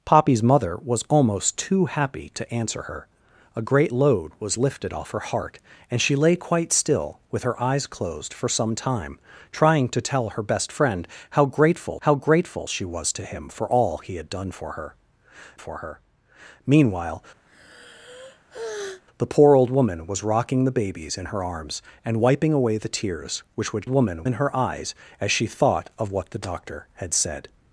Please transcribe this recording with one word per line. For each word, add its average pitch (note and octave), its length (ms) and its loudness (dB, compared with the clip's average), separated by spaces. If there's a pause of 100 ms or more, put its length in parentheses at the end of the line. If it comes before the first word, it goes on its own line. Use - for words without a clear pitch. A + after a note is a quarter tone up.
Poppy's D3 400 6
mother A#2 380 4
was A#2+ 280 -2
almost A#2+ 480 2
too F#3+ 280 2
happy D#2 440 -4
to - 240 -10
answer A2+ 300 -4
her; - 240 -12 (480)
a A#2+ 60 -4
great C#3 300 2
load A#2+ 480 2
was G#2 180 -4
lifted A#2+ 360 -2
off D#2 180 -10
her G#2+ 80 -4
heart, - 400 -6 (320)
and B2 100 0
she - 140 2
lay D#3+ 200 6
quite E3+ 380 -2
still, D#2+ 460 0 (100)
with A#2 140 -2
her A#2+ 180 -2
eyes C3+ 240 0
closed D#2+ 480 -8
for - 160 -4
some A2+ 260 0
time, F#2 440 -4 (320)
trying D#3 380 4
to - 120 -2
tell B2 280 -2
her G#2+ 140 -6
best G#2 280 -2
Friend G#2 360 0 (240)
how D3 140 4
grateful D3 560 0
how D3 140 4
grateful D3+ 520 0
she - 180 -6
was E2+ 280 -4
to - 120 -8
Him E2 240 -10
for G#2+ 200 -6
all A2+ 300 2
He - 180 -10
had D#2 120 -10
done F#2+ 220 -6
for D#2+ 220 -10
her D2+ 220 -12 (640)
for D#2+ 220 -12
her. D#2 220 -12 (680)
Meanwhile, F#2+ 560 2 (2000)
the A#2+ 80 0
poor D3 280 8
old B2+ 140 6
woman G#2 380 0
was G2 160 -6
rocking A#2+ 420 0
the C3 60 0
babies F2+ 460 -6
in F2+ 100 -10
her G2 160 -6
arms, D#2+ 400 -8 (200)
and A2+ 180 -2
wiping C#3+ 300 4
away A#2+ 280 2
the G#2+ 100 -6
tears, - 540 -6 (100)
which - 200 -4
would G#2 140 -6
woman G#2 380 0
in B2+ 80 0
her C#3 200 0
eyes G#2 400 -2 (280)
as G2+ 100 0
she - 160 0
thought G2+ 500 2
of G2+ 140 -4
what F#2+ 200 -4
the - 120 -8
doctor E2 520 -10
had F2 180 -6
said. C#2+ 340 -4 (240)